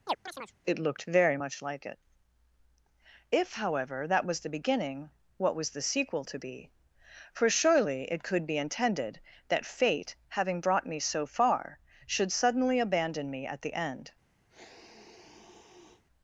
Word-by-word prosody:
It 175 Hz, -2 st, +1 dB
looked 150 Hz, -3 st, -2 dB
very 170 Hz, -4 st, +5 dB
much 140 Hz, 0 st, -6 dB
like 140 Hz, -1 st, -7 dB
it. -, -, -10 dB, 1.3 s
If, 360 Hz, +2 st, +3 dB
however, 140 Hz, -7 st, -2 dB
that 185 Hz, +2 st, +3 dB
was 175 Hz, -2 st, -1 dB
the 160 Hz, -, -8 dB
beginning, 155 Hz, -, -2 dB, 0.3 s
what 185 Hz, -4 st, +1 dB
was 160 Hz, -1 st, -2 dB
the 145 Hz, -, -8 dB
sequel 275 Hz, -, 0 dB
to -, -, -9 dB
be? -, -, -12 dB, 0.6 s
for 230 Hz, -2 st, +4 dB
surely 245 Hz, -, +5 dB
it 170 Hz, -1 st, -3 dB
could 180 Hz, -4 st, -1 dB
be 155 Hz, -2 st, -1 dB
intended 205 Hz, +11 st, -1 dB, 0.3 s
that -, -, +1 dB
Fate, -, -, +1 dB
having 185 Hz, -3 st, -1 dB
brought 185 Hz, +2 st, +2 dB
me 155 Hz, -, -5 dB
so 150 Hz, +1 st, 0 dB
far, 240 Hz, +9 st, +2 dB, 0.3 s
should 195 Hz, -2 st, +1 dB
suddenly 255 Hz, +3 st, +3 dB
abandon 165 Hz, -9 st, 0 dB
me 135 Hz, 0 st, -7 dB
at 145 Hz, -, -8 dB
the 155 Hz, -, -5 dB
end. 155 Hz, -6 st, -5 dB
170 Hz, 140 wpm, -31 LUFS, 145-210 Hz, 1.3 s, very